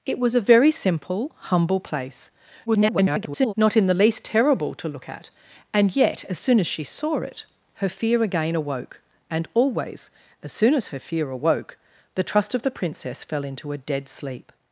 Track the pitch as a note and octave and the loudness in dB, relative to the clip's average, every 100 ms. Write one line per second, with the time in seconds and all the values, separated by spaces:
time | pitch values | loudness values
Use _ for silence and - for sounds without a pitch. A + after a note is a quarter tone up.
0 | - C4 A#3+ A#3+ G3+ A#3 D4 D4+ F#3+ E3 | -4 -2 0 2 6 8 8 4 0 -2
1 | - F#3+ C#4+ _ - F3 E3+ F#3+ F#3+ D3 | -4 -6 -6 _ 0 2 2 0 -2 -8
2 | C3 - - _ _ - - G#3+ G#3+ G#3 | -8 -14 -20 _ _ -12 0 2 2 2
3 | F#3+ D3+ D3+ C#3+ B3+ G#3 A3 A3 F#3+ F3+ | 2 0 -4 -2 -2 2 2 4 2 4
4 | G#3+ - - A3 C4+ A#3 D3 C#3 D#3+ C#3 | 2 2 -2 2 2 2 -2 -6 -8 -10
5 | - - - _ _ - _ G#3 G3+ B3+ | -12 -14 -16 _ _ -20 _ 0 0 2
6 | B3 - - E3+ - A#3+ E3+ - D3 - | 2 0 -8 -4 2 2 2 -4 -10 -6
7 | D4+ C#4 - - - _ _ _ G3 - | -4 -4 -6 -12 -20 _ _ _ -6 -2
8 | A3+ A#3 A3 E3+ D#3+ E3 C#3+ C3 - - | 0 0 0 -2 0 -2 -2 -6 -8 -18
9 | _ _ _ D#3+ E3 A3+ C#4 F#3+ C#3 - | _ _ _ -4 0 0 2 -2 -6 -10
10 | - _ _ _ D3 - A3+ D4 - C3+ | -18 _ _ _ -14 2 4 4 -2 -10
11 | - E3 C#3+ B2+ D3+ C3 A2+ - _ _ | -4 -4 -2 0 2 2 -2 -20 _ _
12 | _ - F3+ G#3 G3+ B3 C4 - E3+ D#3+ | _ -6 0 0 0 -2 -2 -4 -6 -6
13 | C3 B2 - D3 C#3+ C3 D3 C#3+ C3 C#3 | -10 -10 -6 -6 -4 -8 -8 -8 -4 -6
14 | C3+ - C#3 B2+ - _ _ | -6 -10 -8 -10 -14 _ _